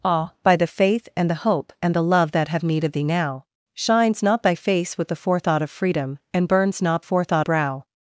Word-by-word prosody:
Ah, 170 -2 0
by 185 -1 +7
the 170 0 +1
faith 205 +7 +1
and 175 -1 0
the 170 - 0
hope 175 -3 -1
and 175 0 0
the 170 - +2
love 170 -1 +3
that 155 -2 0
have 165 +1 -3
need 160 -1 -1
of 160 - 0
thee 145 - -2
now, 150 -4 -2 0.3
Shines 225 -2 +2
not 215 +3 +2
thy 185 -3 +4
face 180 -1 -2
with 170 - -3
the 170 - -4
forethought 165 -2 0
of 155 - -3
freedom, 150 -8 -3
and 180 -1 +1
burns 190 +1 +2
not 165 -1 0
forethought 170 -3 0
brow? 150 -4 -1
170 Hz, 225 wpm, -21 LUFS, 160-185 Hz, 0.3 s, by